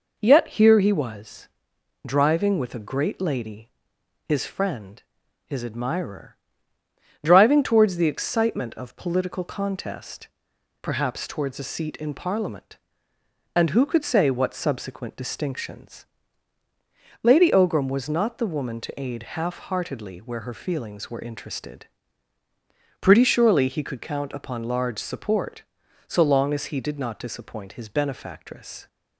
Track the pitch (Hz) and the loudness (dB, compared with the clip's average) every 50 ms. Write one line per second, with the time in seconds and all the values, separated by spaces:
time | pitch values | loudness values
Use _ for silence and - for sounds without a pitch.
0 | _ _ _ _ - 214 269 330 - - - - 220 220 220 214 190 208 202 165 | _ _ _ _ 6 8 8 8 6 2 2 6 8 8 8 8 6 2 2 0
1 | 135 117 107 101 110 - - - - _ _ _ _ _ _ _ _ _ _ _ | -2 -4 -6 -10 -14 -16 -20 -20 -20 _ _ _ _ _ _ _ _ _ _ _
2 | - 117 127 143 139 151 160 170 202 202 202 170 127 120 - 117 104 101 - 135 | -10 -2 2 2 4 4 2 2 2 2 2 0 -2 -4 -6 -10 -8 -4 -2 -2
3 | 147 196 - - 196 170 139 127 110 110 104 107 113 _ _ _ _ _ _ _ | -2 -2 -2 -2 -2 -2 -2 -2 -4 -6 -10 -14 -18 _ _ _ _ _ _ _
4 | _ _ _ _ _ - 151 131 - - - - 196 196 143 113 104 95 104 - | _ _ _ _ _ -2 -2 -2 -2 -6 -4 -2 -2 -2 -2 -6 -8 -14 -16 -20
5 | _ _ _ _ _ _ _ _ _ _ 139 127 120 117 107 120 120 127 151 185 | _ _ _ _ _ _ _ _ _ _ -6 -6 -6 -6 -6 -4 -4 -2 -2 -4
6 | 170 107 101 87 - - _ _ _ _ _ _ _ _ _ _ _ _ _ _ | -4 -6 -10 -14 -16 -20 _ _ _ _ _ _ _ _ _ _ _ _ _ _
7 | _ _ _ _ - 151 175 185 214 240 285 302 269 - 233 220 214 196 180 170 | _ _ _ _ 4 6 8 8 8 8 6 4 4 4 4 4 4 4 2 0
8 | 170 156 139 - - - - 226 220 - - 131 127 113 - - 127 120 _ - | 0 0 0 -2 -10 -4 -2 0 0 0 -2 -4 -6 -6 -8 -10 -12 -12 _ -8
9 | - 175 170 185 180 180 - 190 175 - - - 202 202 196 - - 104 95 - | -6 -2 -2 -2 -2 -2 -6 -6 -8 -8 -6 -6 -4 -4 -4 -4 -6 -8 -8 -8
10 | - - - - - _ _ _ _ _ _ _ _ _ _ _ - - 135 117 | -12 -16 -16 -18 -18 _ _ _ _ _ _ _ _ _ _ _ -6 -6 -2 -2
11 | 147 131 - - - - - - 143 135 127 - 135 - - - 160 151 - - | -2 -4 -4 -6 -12 -8 -6 -4 -4 -4 -6 -8 -10 -10 -6 -6 -6 -6 -6 -6
12 | 156 151 143 - - 180 202 226 214 143 104 - _ _ - _ _ _ _ _ | -6 -6 -6 -6 -6 -4 -4 -4 -4 -6 -8 -12 _ _ -20 _ _ _ _ _
13 | _ _ _ _ _ _ _ _ _ _ _ 175 170 151 147 226 277 277 - 311 | _ _ _ _ _ _ _ _ _ _ _ 2 2 4 4 2 2 4 2 0
14 | - - - 214 160 135 127 120 131 131 - - - 156 135 - - - - - | 0 2 2 4 4 4 2 2 -2 -2 -2 -4 -2 -2 -2 -2 -6 -12 -10 -10
15 | 123 113 _ - 127 - - - 151 139 127 - - - 110 - - - - - | -12 -12 _ -10 -10 -10 -6 -6 -6 -6 -4 -8 -10 -12 -12 -16 -18 -20 -20 -20
16 | - _ _ _ _ _ _ _ _ _ _ _ _ _ _ _ _ _ _ _ | -20 _ _ _ _ _ _ _ _ _ _ _ _ _ _ _ _ _ _ _
17 | _ _ - _ - 226 269 330 370 302 - 196 185 170 165 151 135 131 135 139 | _ _ -20 _ 6 6 8 8 8 6 6 4 4 4 2 0 0 0 -2 -4
18 | 123 151 151 160 196 240 - - 240 190 160 147 131 120 113 117 - - - - | -4 -2 -2 0 -2 -2 -2 -4 -4 -2 -2 -4 -4 -4 -6 -6 -8 -10 -8 -8
19 | 139 127 120 117 110 - - 160 165 175 - - - - 190 180 175 - 139 113 | -6 -6 -6 -8 -10 -10 -6 -4 -4 -6 -6 -8 -8 -4 -4 -4 -4 -4 -8 -8
20 | 110 95 92 87 110 123 120 117 101 123 117 - - 185 175 151 117 107 104 101 | -8 -10 -10 -12 -10 -8 -8 -6 -6 -8 -10 -8 -6 -4 -4 -4 -4 -8 -10 -12
21 | - - 120 110 - 117 113 - - 107 - - - - 62 - - _ _ _ | -10 -10 -10 -8 -8 -8 -10 -10 -12 -12 -12 -12 -12 -14 -16 -16 -20 _ _ _
22 | _ _ _ _ _ _ _ _ _ _ _ _ _ _ _ _ _ _ _ _ | _ _ _ _ _ _ _ _ _ _ _ _ _ _ _ _ _ _ _ _
23 | - 190 202 220 254 - - 240 240 226 190 147 131 127 - 156 139 - 139 117 | 6 6 8 8 6 4 4 4 4 4 4 4 2 2 -2 -4 -6 -6 -10 -10
24 | - - 151 143 143 143 - 131 - - 123 117 117 117 123 123 127 123 113 - | -8 -6 -6 -6 -4 -6 -8 -12 -8 -8 -8 -6 -4 -4 -2 -2 -2 -4 -6 -8
25 | - - - - - - 220 202 135 - - - _ _ _ _ _ _ _ _ | -8 -10 -10 -8 -2 -2 -2 -2 -2 -6 -10 -16 _ _ _ _ _ _ _ _
26 | _ _ - - 165 147 139 135 135 143 147 139 - - 156 135 117 151 147 143 | _ _ 0 2 4 4 4 4 4 2 -2 -4 -4 -4 -6 -4 -4 -4 -6 -4
27 | 135 120 110 _ - 120 - - 117 - - 110 98 95 - - 113 107 _ 151 | -6 -6 -6 _ -10 -10 -10 -12 -14 -10 -10 -10 -10 -10 -12 -12 -12 -4 _ -2
28 | 147 143 131 - - 90 80 - _ - - - - - - - - _ _ _ | -2 -2 -4 -6 -10 -14 -14 -14 _ -16 -16 -16 -16 -18 -18 -18 -20 _ _ _
29 | _ _ _ | _ _ _